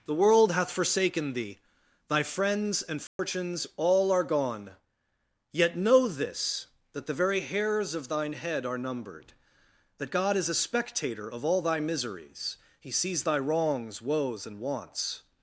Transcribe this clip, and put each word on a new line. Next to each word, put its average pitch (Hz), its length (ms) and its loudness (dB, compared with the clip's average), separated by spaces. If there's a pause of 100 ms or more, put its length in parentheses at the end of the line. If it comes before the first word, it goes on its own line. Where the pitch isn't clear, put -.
The 151 80 0
world 214 380 8
hath 175 180 0
forsaken 170 640 0
thee, 110 260 -6 (480)
thy 151 160 4
friends 202 580 0
and 151 200 -6
fortunes 175 680 -6 (100)
all 190 340 4
are 180 120 4
gone: 123 480 0 (800)
yet 170 260 2
know 247 300 6
this, 131 580 -4 (280)
that 143 120 -8
the 151 80 -4
very 185 280 0
hairs 202 520 -2
of 151 140 -6
thine 151 260 -2
head 143 320 -4
are 123 140 -2
numbered, 117 540 -8 (680)
that 139 100 -4
God 190 260 2
is 170 140 0
a 165 60 -2
spectator 120 760 -2
of 120 140 -8
all 175 180 2
thy 160 200 0
miseries, 117 760 -6 (220)
he 127 140 -12
sees 180 320 -2
thy 151 140 2
wrongs, 139 640 0
woes, 131 460 -2
and 104 140 -10
wants. 120 600 -6 (200)